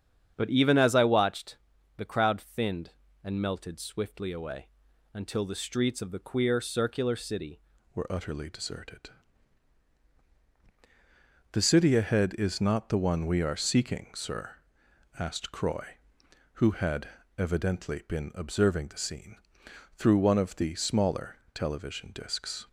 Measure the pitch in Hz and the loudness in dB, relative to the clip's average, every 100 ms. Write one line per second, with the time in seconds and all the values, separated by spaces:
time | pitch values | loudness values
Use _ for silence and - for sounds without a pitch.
0 | _ _ _ - 110 127 135 139 131 123 | _ _ _ -6 0 4 6 6 6 6
1 | 117 113 98 - - - _ _ _ - | 6 6 4 -2 -16 -20 _ _ _ -14
2 | 104 117 110 104 - - 110 90 85 _ | -6 2 2 2 -6 -4 -2 -2 -8 _
3 | _ _ 98 98 101 95 92 82 - - | _ _ -6 -2 -2 -4 -8 -12 -10 -6
4 | 104 - 98 85 78 67 - _ _ _ | -6 -6 -8 -6 -8 -10 -14 _ _ _
5 | _ 104 101 110 98 98 - 123 123 123 | _ -12 -6 -4 -4 -6 -6 0 0 -2
6 | 98 90 - 127 123 120 - 120 117 - | -10 -10 -6 -2 0 0 -2 -2 -2 0
7 | 123 117 - 104 78 82 _ _ _ - | -2 -2 -6 -8 -8 -14 _ _ _ -8
8 | - 92 - 73 76 - - - - - | -4 -6 -4 -8 -8 -10 -12 -12 -14 -20
9 | - _ _ _ _ _ _ _ _ _ | -20 _ _ _ _ _ _ _ _ _
10 | _ _ _ _ _ _ _ _ _ _ | _ _ _ _ _ _ _ _ _ _
11 | _ _ _ _ _ 110 - 165 170 120 | _ _ _ _ _ 0 4 6 6 4
12 | 107 110 98 - 101 - 101 110 - 104 | 4 2 2 0 -4 0 0 0 0 0
13 | 92 85 82 87 78 78 - 123 123 - | 2 0 2 0 0 -2 2 2 0 -6
14 | - - - 60 - - _ _ _ _ | -8 -12 -8 -8 -10 -18 _ _ _ _
15 | _ - 82 - - - 90 82 - - | _ -8 -6 -6 -10 -4 -4 -4 -10 -20
16 | _ _ _ _ _ - 113 - 87 73 | _ _ _ _ _ 2 2 4 -2 -2
17 | - - _ - 90 85 95 92 - 73 | -8 -20 _ -4 -2 0 0 -2 -6 -8
18 | - 82 73 - 78 - 101 85 73 - | -4 -4 -4 -8 -6 2 4 2 -6 -8
19 | - 71 - - _ _ - - - - | -10 -10 -16 -20 _ _ -20 -20 -20 2
20 | 117 101 101 101 92 - 80 82 - 110 | 6 6 6 4 2 -2 -4 -2 0 2
21 | 95 - - - _ - 78 76 71 - | 2 0 -10 -18 _ -6 -4 -4 -8 -12
22 | 90 - - - - - - | -12 -14 -10 -10 -8 -12 -10